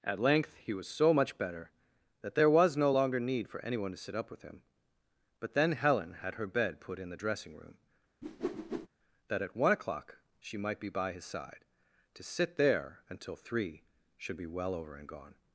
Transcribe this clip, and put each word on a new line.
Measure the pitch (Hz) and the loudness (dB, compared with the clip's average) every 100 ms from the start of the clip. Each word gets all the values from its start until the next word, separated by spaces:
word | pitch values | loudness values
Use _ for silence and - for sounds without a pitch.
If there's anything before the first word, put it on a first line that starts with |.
At | - 101 | -4 2
length | 123 151 151 | 4 4 2
he | - - | -8 -6
was | 95 90 | -4 -6
so | - 156 | 4 6
much | 151 135 - | 6 2 0
better | 92 85 82 _ _ _ _ _ | -4 -4 -12 _ _ _ _ _
that | 104 | -4
there | - 151 | 4 8
was | 156 180 | 8 6
no | 143 143 | 6 4
longer | 135 135 127 | 4 4 0
need | 120 131 98 | 0 -2 -4
for | - | -8
anyone | - 120 98 | -4 -2 -2
to | 92 | -6
sit | - | -6
up | 98 - | -6 -6
with | - | -12
him; | 80 85 _ _ _ _ _ _ _ _ | -14 -18 _ _ _ _ _ _ _ _
but | 113 | -2
then | 143 160 | 2 2
Helen | 131 143 120 85 87 | 4 4 4 0 -8
had | 92 | -8
her | 101 101 | -6 -4
bed | 117 104 73 | 0 0 -2
put | - 90 | -10 -8
in | 90 | -8
the | 87 | -4
dressing | 107 104 82 | -4 -4 -8
room, | 80 80 - _ _ _ _ - - - - - - - _ _ _ _ | -16 -18 -20 _ _ _ _ -16 -6 -6 -4 -8 -8 -8 _ _ _ _
that | 98 | -4
at | 95 110 | -4 0
one | 151 | 2
o'clock | 202 - 76 - - _ _ | 2 -2 -6 -8 -20 _ _
she | - 104 | -10 -6
might | 104 104 | -4 -4
be | 104 | -4
by | 95 95 | -2 -2
his | 90 | -4
side, | - 90 69 - _ _ _ _ _ | -8 -10 -10 -16 _ _ _ _ _
to | - | -18
sit | - - 175 - | -10 -2 -2 4
there | 143 92 69 - _ | 4 4 -2 -14 _
until | 95 - 82 | -12 -10 -10
three | - 117 92 76 _ _ _ _ | -4 -2 -2 -6 _ _ _ _
should | - 85 | -10 -8
be | 82 | -6
well | 87 92 | -4 -4
over | 87 78 71 | -4 -6 -12
and | 73 | -14
gone. | 73 71 - _ | -14 -16 -20 _